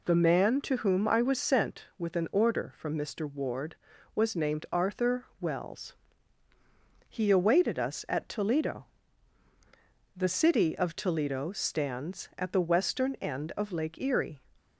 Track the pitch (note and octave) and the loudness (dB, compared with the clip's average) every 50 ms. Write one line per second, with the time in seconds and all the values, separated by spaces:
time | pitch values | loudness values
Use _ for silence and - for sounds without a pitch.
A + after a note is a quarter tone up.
0 | _ - E3+ F3 E3+ E3 E3+ F3+ F#3+ G#3+ B3+ C#4 - - C4+ A#3 - G3+ F#3 F#3 | _ 2 4 4 6 6 6 6 4 4 2 0 0 -2 -2 0 2 2 2 2
1 | G#3 A3 - A#3 A#3+ C4 C4+ - - - C4+ A3+ C#3+ - - - - - _ _ | 2 2 2 2 2 0 0 -2 0 2 2 2 2 0 -4 -12 -20 -20 _ _
2 | F3 E3 - F3 E3 - - G3 A3 A#3 A3 - - C3+ - _ - D3+ D3+ D3+ | -6 -4 -2 -2 -4 0 2 2 2 2 2 0 -4 -6 -10 _ -6 -4 -2 -2
3 | D3 - - - D#3 D3 C#3+ C#3+ C#3 C3 A#2+ C3 D3 E3 - _ _ _ - - | -4 -4 -4 -6 -6 -6 -4 -4 -4 -2 -2 -4 -6 -6 -10 _ _ _ -20 -20
4 | - _ _ G3+ A3 A3 - F3 D#3 D3+ D3+ D3+ - - - F3 F3+ G3 - - | -20 _ _ 0 0 0 0 0 0 0 0 -2 -4 -2 0 0 0 0 0 0
5 | A#3+ A#3+ B3 B3 - _ _ _ F3 D#3+ C#3+ B2+ - - - - - - - _ | 0 0 0 -2 -6 _ _ _ -4 -4 -4 -4 -6 -10 -12 -14 -14 -16 -18 _
6 | _ _ _ _ _ _ _ _ _ _ _ _ _ _ _ _ _ _ _ _ | _ _ _ _ _ _ _ _ _ _ _ _ _ _ _ _ _ _ _ _
7 | _ _ - - A3 G3+ G3 F#3 F3 G#3 C4 F4 F4 A#3+ D#3 B2+ A#2+ C3 D#3+ - | _ _ -4 0 4 4 4 6 6 6 4 4 4 2 0 0 -2 -2 -2 -8
8 | - - - F3 - _ - - G3+ G3+ B3+ D#4 B3+ E3 - - C3+ _ _ _ | -6 -4 -4 -4 -4 _ -4 -2 0 2 2 0 0 -2 -6 -8 -14 _ _ _
9 | _ _ _ _ _ _ _ _ _ _ _ _ _ _ - _ _ _ _ _ | _ _ _ _ _ _ _ _ _ _ _ _ _ _ -20 _ _ _ _ _
10 | _ _ _ F3+ F#3 F3+ - - - E4+ - B3 F3+ D#3+ - - F3+ E3+ - - | _ _ _ -2 -2 -2 0 2 2 4 4 4 2 2 2 0 -2 -2 -2 -4
11 | - G3 E3 D#3+ D3 C#3 C#3 C3 C#3 E3+ G3+ - - - - D#3 C#3+ C#3 B2+ B2 | -2 -2 0 0 0 -2 -2 -2 -4 -6 -6 -6 -6 -4 -2 -2 -2 -2 -4 -4
12 | C#3 E3+ G3 - - - _ - F#3 F3 - F#3+ F3 D#3+ E3+ F3+ F#3+ - - - | -6 -8 -8 -10 -14 -16 _ -8 -6 -2 0 -2 2 4 2 2 2 -2 -2 -2
13 | B3+ C4+ C4+ - - E3 C3 C3+ D3+ E3 - - G#3+ G3+ G3 D#3+ D#3 D#3+ D#3+ - | -2 -2 -2 -4 -6 -4 -4 -4 -6 -6 -4 -6 -6 -4 -4 -4 -4 -6 -6 -6
14 | B3+ C4+ C4+ F#3+ C3+ - C#3+ - _ _ _ _ _ _ _ | -4 0 0 0 -2 -4 -8 -16 _ _ _ _ _ _ _